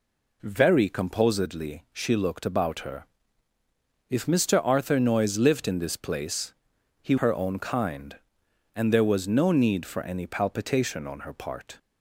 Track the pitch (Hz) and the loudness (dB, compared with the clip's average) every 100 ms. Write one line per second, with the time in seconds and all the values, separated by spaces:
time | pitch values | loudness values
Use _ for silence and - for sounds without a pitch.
0 | _ _ _ _ 107 101 143 165 98 - | _ _ _ _ -12 4 6 6 4 0
1 | 92 - 117 101 92 82 78 76 _ - | -4 2 2 2 -2 -4 -8 -10 _ -8
2 | - 113 92 - 101 95 85 80 73 69 | -2 0 0 -2 -4 -2 -2 -4 -10 -12
3 | - _ _ _ _ _ _ _ _ _ | -16 _ _ _ _ _ _ _ _ _
4 | _ 123 - 170 - 180 123 135 - 143 | _ -4 0 0 2 2 4 0 2 2
5 | 123 113 107 101 127 147 - 90 85 - | 4 4 2 4 2 2 -2 -2 -4 -6
6 | - 78 73 - - _ _ _ _ _ | -6 -6 -4 -6 -8 _ _ _ _ _
7 | - 135 123 - 92 95 - 127 101 71 | -2 2 2 0 -2 -4 -4 -2 -2 -6
8 | 71 - _ _ _ _ _ 107 113 113 | -12 -18 _ _ _ _ _ -2 2 4
9 | 107 98 92 117 180 160 117 95 - - | 4 2 2 2 4 4 4 2 -4 -8
10 | - 92 87 - 101 - - 135 123 - | -6 -8 -8 -2 -2 -2 -2 -2 -2 -6
11 | 71 71 73 71 - 64 - - _ _ | -10 -12 -14 -12 -10 -10 -14 -20 _ _